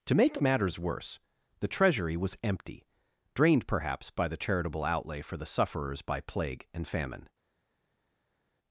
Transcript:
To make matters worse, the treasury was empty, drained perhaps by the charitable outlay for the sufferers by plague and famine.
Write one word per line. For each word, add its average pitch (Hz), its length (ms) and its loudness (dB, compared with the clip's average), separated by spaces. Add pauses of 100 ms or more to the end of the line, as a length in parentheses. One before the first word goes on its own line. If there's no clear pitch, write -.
To 127 80 4
make 262 280 6
matters 117 380 2
worse, - 400 -4 (400)
the 101 80 -2
treasury 113 480 2
was 92 260 -2
empty, - 420 -4 (520)
drained 147 320 4
perhaps 73 420 -2
by 87 180 -2
the 76 100 -4
charitable 80 460 -2
outlay 78 380 -2
for 82 160 -10
the 73 80 -8
sufferers 71 560 -2
by 69 200 -4
plague 69 520 -6
and 85 140 -6
famine. 62 420 -6 (1400)